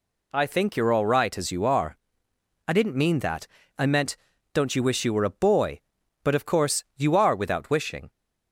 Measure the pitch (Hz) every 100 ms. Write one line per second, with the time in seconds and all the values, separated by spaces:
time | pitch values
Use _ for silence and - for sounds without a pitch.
0 | _ _ _ 139 143 175 202 - 117 113
1 | 107 127 107 - 85 90 117 131 78 -
2 | _ _ _ _ _ _ - 170 220 131
3 | 160 160 87 80 - _ _ - 139 143
4 | 143 - _ _ _ - 135 131 127 120
5 | 120 107 104 - 196 190 92 71 _ _
6 | _ _ 143 139 - 170 147 - - -
7 | 147 180 208 101 101 87 - 151 - 71
8 | 85 _ _ _ _